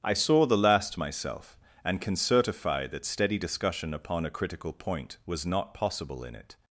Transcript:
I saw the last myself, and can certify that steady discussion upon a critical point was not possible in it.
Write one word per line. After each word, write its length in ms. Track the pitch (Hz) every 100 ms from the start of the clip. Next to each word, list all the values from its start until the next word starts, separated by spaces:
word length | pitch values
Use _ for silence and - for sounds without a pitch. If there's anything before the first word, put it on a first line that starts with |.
I 100 | -
saw 340 | 104 - 156 147
the 100 | 104
last 400 | 104 101 104 -
myself, 640 | 73 - 71 58 - - _ _
and 160 | 90 92
can 160 | - 90
certify 720 | - 123 120 - 85 69 67
that 160 | 73
steady 340 | - - 101 104
discussion 560 | 87 - 98 - 82
upon 300 | 76 - 87
a 60 | 80
critical 420 | - 90 85 82
point 460 | - - 85 64 - -
was 200 | 82 85
not 280 | 95 -
possible 500 | - 104 - 71 65
in 120 | 62 55
it. 200 | - - _